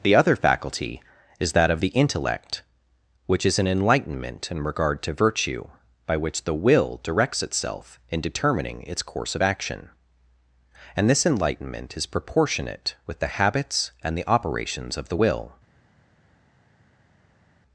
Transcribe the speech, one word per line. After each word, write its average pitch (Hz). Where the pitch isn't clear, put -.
The 98
other 139
faculty 65
is 87
that 82
of 82
the 95
intellect, 80
which 92
is 95
an 95
enlightenment 92
in 80
regard 76
to 80
virtue 71
by 82
which 78
the 82
will 82
directs 92
itself -
in 82
determining 78
its -
course -
of 82
action, 92
and 104
this 143
enlightenment 69
is 78
proportionate -
with -
the 73
habits -
and 80
the 85
operations 65
of 71
the 85
will. 71